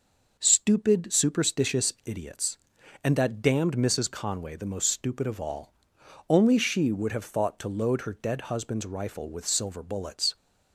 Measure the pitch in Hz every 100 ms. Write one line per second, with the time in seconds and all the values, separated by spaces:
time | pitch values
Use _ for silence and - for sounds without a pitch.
0 | _ _ _ _ - - - 214 214 202
1 | 170 - 147 160 160 - 131 131 - -
2 | - 92 76 - - - _ _ - -
3 | 139 135 127 107 135 135 170 127 123 -
4 | 120 - 107 95 80 78 101 92 - -
5 | 127 127 127 101 76 71 76 _ _ _
6 | - - _ 165 226 247 - 190 139 101
7 | 107 110 - 110 104 - 107 101 113 127
8 | 113 101 113 131 - 117 110 110 98 95
9 | 104 - 78 82 - - 101 87 80 101
10 | 85 - - - _ _ _